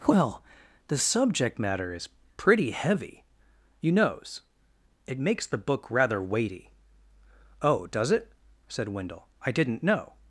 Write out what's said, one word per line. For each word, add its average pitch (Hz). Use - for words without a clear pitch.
"Well, 165
the 147
subject 180
matter 92
is 85
pretty 196
heavy, 156
you 160
knows. 175
It 131
makes 175
the 139
book 135
rather 117
weighty." 95
"Oh, 104
does 113
it?" -
said 107
Wendell. 95
"I 131
didn't 123
know." 170